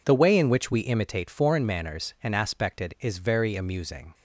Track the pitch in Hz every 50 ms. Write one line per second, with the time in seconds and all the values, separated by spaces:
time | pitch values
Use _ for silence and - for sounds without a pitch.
0 | _ - 139 131 160 185 214 190 156 123 120 127 - - 123 117 - 123 120 113
1 | 101 - - 95 87 - - - 147 147 160 156 127 107 92 85 78 76 76 -
2 | - - - _ - 117 104 104 110 - - _ 107 95 _ - 95 85 - _
3 | - 120 98 90 90 120 113 113 113 110 101 95 95 92 92 92 85 - - -
4 | - 82 - _